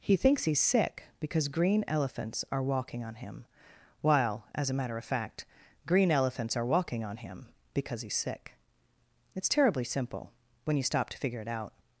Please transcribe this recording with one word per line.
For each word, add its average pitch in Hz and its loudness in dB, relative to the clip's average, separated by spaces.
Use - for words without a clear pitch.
He 196 6
thinks 269 4
he's 151 2
sick - 0
because 151 -2
green 180 2
elephants 139 -2
are 135 0
walking 131 -2
on 113 -10
him, 113 -10
while, 123 2
as 135 0
a 131 0
matter 123 -2
of 113 -8
fact, 113 -4
green 190 4
elephants 131 2
are 117 -2
walking 123 0
on 107 -6
him 95 -12
because 135 -2
he's 113 -6
sick. - -6
It's - -4
terribly 185 4
simple, - -4
when 156 2
you 139 2
stop 127 0
to - -12
figure 120 -4
it 107 -8
out. 113 -6